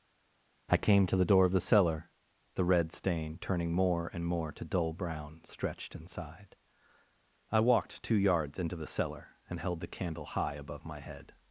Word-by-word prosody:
I - - +7
came 100 -3 +5
to - - +1
the 90 -1 +4
door 95 0 +7
of 90 - +1
the 95 - +4
cellar. 85 -6 +3 0.4
The 95 - +1
red 85 -2 +3
stain 80 -3 -2
turning 85 -3 -1
more 85 -1 +1
and 85 0 -4
more 85 -2 -1
to - - -9
dull 85 -3 0
brown, 80 -2 -6
stretched - - -6
inside. 90 +3 -10 1.0
I 110 - +6
walked 120 +1 +2
two 110 - +2
yards 85 -6 +2
into 85 -1 -2
the 80 -2 -7
cellar, - - -4
and - - -5
held 90 -1 -2
the 85 - -6
candle 85 -2 -5
high 70 - -2
above 75 0 -9
my - - -8
head. - - -13
85 Hz, 180 wpm, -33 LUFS, 80-95 Hz, 1.0 s, I